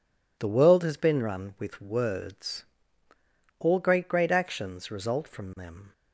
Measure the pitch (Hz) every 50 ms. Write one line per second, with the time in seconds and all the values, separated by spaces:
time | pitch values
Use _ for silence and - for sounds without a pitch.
0 | _ _ _ _ _ _ _ _ - 101 104 123 143 170 180 180 170 160 143 -
1 | - 160 151 139 117 110 98 92 95 101 98 _ 104 101 - - 101 98 107 120
2 | 123 110 95 90 92 92 95 _ - - - - - _ _ _ _ _ _ _
3 | _ _ - _ _ _ _ _ _ _ _ _ - 165 180 185 180 185 180 180
4 | 180 _ - 175 175 170 180 185 180 - - - 104 95 92 90 - - 110 98
5 | 92 117 120 147 160 - - - 101 92 92 95 90 85 82 90 98 98 _ _
6 | _ _